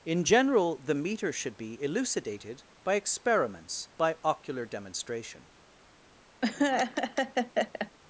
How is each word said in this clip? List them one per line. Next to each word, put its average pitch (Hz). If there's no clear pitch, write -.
In 170
general, 208
the 143
meter 175
should 123
be 113
elucidated 139
by 190
experiments, 143
by 160
ocular 139
demonstration. 107